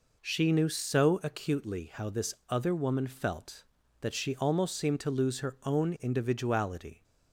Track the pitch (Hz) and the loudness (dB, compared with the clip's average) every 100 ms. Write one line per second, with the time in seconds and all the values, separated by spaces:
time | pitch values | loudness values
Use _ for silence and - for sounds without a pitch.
0 | _ _ - - 160 160 156 - - 143 | _ _ -6 2 4 4 4 0 0 4
1 | 147 - 147 - - 139 110 95 78 - | 6 4 -4 -6 -2 -2 -2 -6 -8 -8
2 | 107 107 - - - 123 170 175 135 131 | -4 -2 -4 -8 -4 -2 0 0 0 0
3 | 131 - 117 78 - - _ _ _ _ | -2 -4 -4 -4 -12 -20 _ _ _ _
4 | 113 - 139 131 139 165 180 - 151 147 | -6 -4 -4 0 0 2 0 0 -2 0
5 | 147 131 131 123 135 - 139 147 165 175 | -2 0 0 0 -6 -6 0 0 0 -2
6 | 123 127 117 120 120 113 101 87 - - | -2 0 0 0 2 0 0 -6 -10 -16
7 | _ _ _ | _ _ _